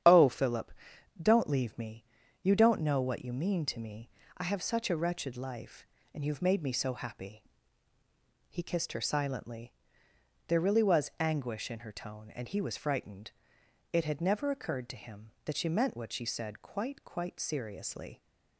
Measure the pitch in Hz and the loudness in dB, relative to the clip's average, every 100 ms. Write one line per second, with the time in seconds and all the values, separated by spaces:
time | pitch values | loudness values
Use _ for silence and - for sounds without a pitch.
0 | - 180 139 - 131 117 - - - - | 12 12 10 6 0 0 -6 -16 -20 -20
1 | _ - 170 233 - 139 120 - 113 110 | _ 0 4 4 4 -2 -2 -6 -10 -10
2 | _ _ _ _ 185 196 226 220 151 139 | _ _ _ _ 2 6 6 4 0 0
3 | 127 123 123 123 180 185 147 117 113 107 | 0 -4 -4 -4 -2 -2 -2 -6 -8 -10
4 | 120 _ - - 175 190 - 233 - 160 | -16 _ -20 -8 -4 -2 -2 -2 -2 0
5 | 170 175 131 123 131 120 107 - - _ | 0 -2 -6 -6 -6 -8 -10 -18 -20 _
6 | _ 160 143 147 180 190 143 120 131 123 | _ -6 -4 0 2 2 0 -2 -2 -4
7 | 123 - 98 107 _ _ _ _ _ _ | -8 -8 -14 -14 _ _ _ _ _ _
8 | _ _ _ _ _ - - 170 - 113 | _ _ _ _ _ -10 -4 -4 -4 -6
9 | - 147 143 127 - 113 120 _ _ _ | -2 -2 -2 -4 -6 -12 -12 _ _ _
10 | _ _ _ _ - 170 185 214 208 165 | _ _ _ _ 0 2 4 4 6 4
11 | 135 _ 160 156 123 110 - 117 113 - | 2 _ 0 0 -2 -6 -6 -8 -10 -10
12 | 110 107 107 - 123 202 147 - 147 139 | -12 -12 -12 -10 -4 -4 -4 -4 -2 -2
13 | - 98 110 _ _ _ _ _ _ 170 | -4 -14 -16 _ _ _ _ _ _ -2
14 | 156 147 175 208 285 277 - 131 123 113 | 0 -2 0 0 -2 -4 -4 -6 -6 -12
15 | - 104 110 _ - 143 165 170 - 120 | -12 -14 -16 _ -6 -4 -2 0 0 -2
16 | 113 - 113 - 107 107 - - 247 277 | -8 -6 -6 -6 -6 -8 -10 -6 -6 -8
17 | - - 180 - - 147 110 98 - - | -10 -6 -6 -8 -6 -4 -6 -8 -10 -10
18 | - - _ _ _ | -12 -14 _ _ _